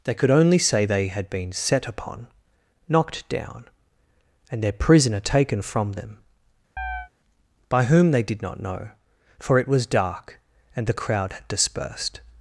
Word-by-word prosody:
They 125 - -2
could 135 +2 +2
only 165 +5 +6
say 105 -11 +3
they 100 -2 0
had 95 0 -7
been 90 -1 -7
set 95 - 0
upon, - - -12 0.6
knocked 160 0 0
down, - - -8 0.8
and 115 -2 -7
their 105 - +1
prisoner 125 0 +5
taken 135 -1 +1
from 105 0 -4
them. 105 +1 -13 1.5
By 125 0 +3
whom 170 +6 +6
they 125 -5 +3
did 110 -1 -7
not 95 - -9
know, 95 +3 -9 0.5
for 130 -2 +3
it 130 - -2
was 135 -4 +2
dark, 95 -5 -3 0.3
and 120 -3 -5
the 120 - -2
crowd 95 -3 -3
had - - -17
dispersed. - - -2
110 Hz, 155 wpm, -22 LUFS, 100-135 Hz, 1.5 s, only